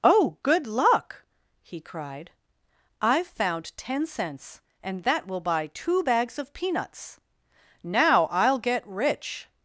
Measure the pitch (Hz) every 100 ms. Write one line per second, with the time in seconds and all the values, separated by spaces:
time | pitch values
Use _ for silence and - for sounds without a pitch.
0 | 202 427 277 156 262 330 240 220 370 -
1 | - - _ _ _ _ - 165 - 170
2 | 143 139 175 _ _ _ _ _ _ _
3 | 220 294 359 - 196 165 - - - 269
4 | 311 - 175 139 - - _ _ 190 190
5 | 196 311 - 185 175 165 - - - 359
6 | 311 233 240 - 269 - 370 302 - -
7 | - - _ _ _ _ _ _ 170 208
8 | 320 220 165 175 226 269 240 247 - 190
9 | 277 - - - - _